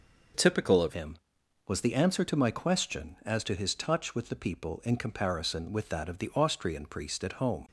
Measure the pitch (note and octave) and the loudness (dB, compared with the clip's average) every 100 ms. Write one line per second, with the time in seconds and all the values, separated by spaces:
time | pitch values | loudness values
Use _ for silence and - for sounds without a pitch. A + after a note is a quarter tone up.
0 | _ - - - F3+ - - F#2 E2 F2 | _ -20 -10 4 4 4 6 6 6 -2
1 | D#2 D#2 _ _ _ _ - F#2+ A#2+ B2+ | -8 -12 _ _ _ _ -2 0 2 4
2 | F3+ F#3 F#3 D#3 B2 - E3 F#3 - - | 4 2 0 2 2 2 0 0 0 -6
3 | D#2 - G#2+ A2 - F#2 F#2+ - - D#3+ | -10 -12 -4 -2 -2 -2 -2 -2 0 0
4 | - A#2+ - B2+ - E2 E2 - A#2 A#2+ | 0 -6 -4 -4 -4 -4 -6 -4 -2 0
5 | A#2 - G2 E2+ D#2 D#2+ E2+ G#2+ - D#2+ | -2 0 0 0 -2 -4 -4 -4 -2 -4
6 | D#2+ F2 A2 C3+ D#3 - F2+ D2 C#2+ - | -4 -6 -2 2 0 0 -2 -4 -8 -8
7 | D2+ - F#2 - C3 E2+ - | -8 -6 -6 -2 -2 -2 -6